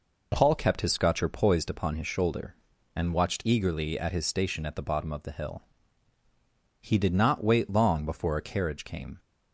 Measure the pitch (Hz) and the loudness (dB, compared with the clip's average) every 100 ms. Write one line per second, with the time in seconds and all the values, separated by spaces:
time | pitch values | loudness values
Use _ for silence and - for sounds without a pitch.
0 | _ _ _ - 143 156 - - - - | _ _ _ 4 4 4 2 2 -2 2
1 | 85 - 82 - 107 85 - - 78 78 | 2 2 -2 2 4 4 0 -4 -4 -4
2 | 80 - 87 71 - - _ _ _ - | -4 0 0 -2 -10 -16 _ _ _ -4
3 | 85 85 90 - 113 117 95 78 78 80 | 0 2 0 0 0 2 2 -2 -4 -2
4 | 82 87 - - 95 - 78 76 73 76 | -2 -2 -2 -2 -2 -2 -6 -6 -4 -4
5 | 80 76 - 76 76 85 _ _ _ _ | -2 -6 -8 -8 -8 -8 _ _ _ _
6 | _ _ _ _ _ _ _ _ - 107 | _ _ _ _ _ _ _ _ 0 2
7 | 92 90 117 139 107 117 - 101 113 80 | 4 4 2 2 2 2 2 2 4 2
8 | 76 - 82 78 - 101 85 71 - - | -2 -2 -2 -2 -2 -2 -2 -4 -10 -10
9 | - - _ _ _ | -10 -14 _ _ _